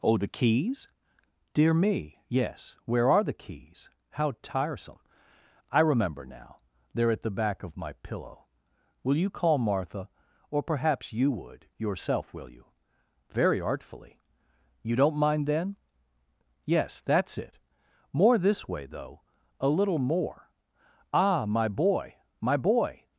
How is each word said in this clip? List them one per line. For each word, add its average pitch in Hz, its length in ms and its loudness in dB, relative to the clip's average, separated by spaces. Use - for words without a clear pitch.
Oh, 107 140 4
the 98 100 0
keys? 135 600 0
Dear 160 220 4
me, 165 420 0
yes; - 480 -2
where 120 260 4
are 196 120 4
the 165 140 -4
keys? 73 500 -16
How 147 300 -2
tiresome! - 560 -6
I 143 80 6
remember 101 420 2
now. 60 360 -16
They're 117 180 2
at 110 80 0
the 104 160 -4
back 107 280 -2
of 87 120 -10
my 80 160 -6
pillow. - 540 -12
Will 139 120 2
you 185 140 0
call 160 280 2
Martha? 98 500 -2
Or 147 120 0
perhaps 147 500 -2
you 127 200 2
would - 340 -10
yourself 107 580 -4
will 71 140 -10
you?" 60 200 -20
(very 131 300 0
artfully) - 600 -6
"you 117 140 0
don't 151 300 4
mind 151 200 0
then? 170 300 -2
Yes, - 380 0
that's 156 360 0
it; - 200 -12
more 214 240 6
this 190 280 0
way, 76 200 -6
though, 69 340 -12
a 139 80 0
little 175 300 2
more 143 520 -2
ah! 170 320 2
My 110 240 0
boy! 151 480 0
my 180 160 0
boy!" 170 480 0